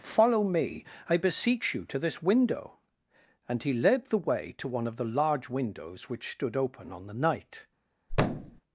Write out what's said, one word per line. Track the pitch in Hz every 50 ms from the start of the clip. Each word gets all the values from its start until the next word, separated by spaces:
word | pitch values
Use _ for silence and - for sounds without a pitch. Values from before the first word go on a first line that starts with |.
Follow | - - - - 220 247 233 220 208
me, | 196 175 165 135 - - - - - - - -
I | - 170
beseech | 170 175 185 160 - - 240 247 240 - - -
you, | 110 85
to | - - 135
this | 156 160 - -
window." | 160 175 220 254 254 220 147 - - - - _ _ _ _ _ _ _ _ _ _ _ _ _ _
And | - 123 117 -
he | 147 127
led | 117 127 190 247 262 -
the | - -
way | 202 156 156 127 98 78 82 -
to | - -
one | 131 120 120 117
of | 117 117
the | 120 123
large | 113 113 139 151 156 151 135 123 -
windows | 117 135 135 110 95 - 76 82 90 - - -
which | 123 - - -
stood | - - 143 120 107
open | 135 135 131 - - - 82
on | 95 90 92
the | 101 104
night. | 117 139 165 143 95 - _ - - - _ _ _ _ _ _ _ _ _ - - - - - - - - - - _ _